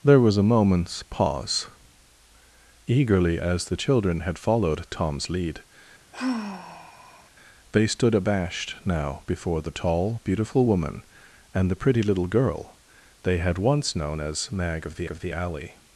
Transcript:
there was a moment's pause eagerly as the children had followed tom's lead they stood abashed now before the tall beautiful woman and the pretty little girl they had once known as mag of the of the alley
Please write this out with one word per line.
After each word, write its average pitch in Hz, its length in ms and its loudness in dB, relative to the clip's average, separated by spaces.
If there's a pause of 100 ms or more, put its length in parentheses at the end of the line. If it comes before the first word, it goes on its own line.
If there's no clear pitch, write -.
there 139 180 8
was 110 140 6
a 101 80 4
moment's 101 600 2
pause - 640 -2 (1200)
eagerly 95 520 4
as 87 260 -2
the 90 120 -4
children 98 440 0
had 82 180 -4
followed 90 500 0
tom's 76 400 -4
lead 85 340 -4 (2000)
they 107 160 4
stood 117 260 2
abashed 95 600 -2 (100)
now 73 400 -2
before 85 380 -4
the 82 80 -8
tall 90 520 -2
beautiful 110 440 0
woman 92 400 0 (500)
and 92 160 2
the 92 120 -4
pretty 123 200 4
little 95 240 2
girl 107 500 -2 (460)
they 92 160 0
had 85 180 0
once 135 380 0
known 78 260 -4
as 76 300 -6
mag 85 340 -4
of 80 120 -10
the 87 120 -6
of 85 120 -10
the 90 120 -8
alley 82 440 -8 (200)